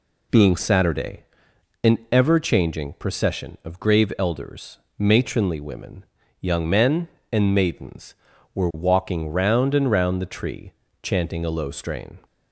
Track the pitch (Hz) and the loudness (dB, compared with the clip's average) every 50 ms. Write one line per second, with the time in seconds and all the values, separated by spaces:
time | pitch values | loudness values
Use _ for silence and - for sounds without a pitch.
0 | _ _ _ _ _ _ - 113 104 95 90 - - - 104 95 92 85 76 69 | _ _ _ _ _ _ 4 6 6 6 4 0 0 0 2 2 2 0 -2 -2
1 | 64 53 50 - _ _ _ _ _ _ _ _ _ _ _ _ - 113 117 - | -6 -8 -10 -14 _ _ _ _ _ _ _ _ _ _ _ _ 2 2 2 2
2 | - _ 123 127 127 147 165 160 - - - 101 87 82 78 78 73 71 76 _ | 0 _ 2 2 4 4 2 2 2 2 0 2 2 0 -2 -4 -8 -8 -10 _
3 | - 95 - - - 90 82 - - 65 - _ _ 85 87 - - 107 107 110 | -8 -8 -4 -2 -2 -2 -2 -4 -12 -12 -16 _ _ -14 -14 -2 2 4 4 4
4 | 110 101 - - 98 87 80 73 - - - - - - - _ _ _ _ - | 4 2 0 -4 -2 -2 -2 -6 -8 -12 -14 -16 -18 -20 -20 _ _ _ _ 0
5 | 104 101 107 120 127 - - 123 104 92 82 76 73 73 64 53 52 50 50 95 | 4 4 4 4 4 0 -2 0 0 0 -2 -4 -6 -10 -10 -12 -12 -16 -16 -18
6 | - _ _ _ _ _ _ _ - 90 85 85 82 80 92 104 120 131 151 170 | -20 _ _ _ _ _ _ _ -2 -2 0 0 0 2 2 2 4 2 2 0
7 | 170 - _ _ _ _ - 107 101 98 98 98 95 87 80 - - - - - | -4 -6 _ _ _ _ 0 2 2 4 4 2 2 0 -2 -6 -14 -16 -16 -18
8 | - - - _ _ _ _ _ _ _ _ 107 92 85 80 80 82 90 92 92 | -20 -20 -20 _ _ _ _ _ _ _ _ -2 -2 -2 -2 0 2 2 2 2
9 | - - 92 82 80 76 76 90 95 101 113 120 131 139 139 143 139 131 107 92 | 2 -2 -4 -4 -4 -2 -2 0 0 2 2 2 0 0 0 0 0 2 2 2
10 | 90 90 92 92 92 - - - - 78 57 50 - - _ _ _ _ _ _ | 2 0 0 -2 -4 -6 -8 -8 -8 -8 -8 -8 -14 -18 _ _ _ _ _ _
11 | - - 101 92 85 80 85 82 82 82 80 80 73 69 73 - - 85 76 60 | -6 -2 -2 -2 -2 -2 -4 -4 -4 -4 -4 -4 -6 -6 -8 -8 -8 -8 -8 -8
12 | 50 50 - 92 _ _ _ _ _ _ | -10 -14 -18 -20 _ _ _ _ _ _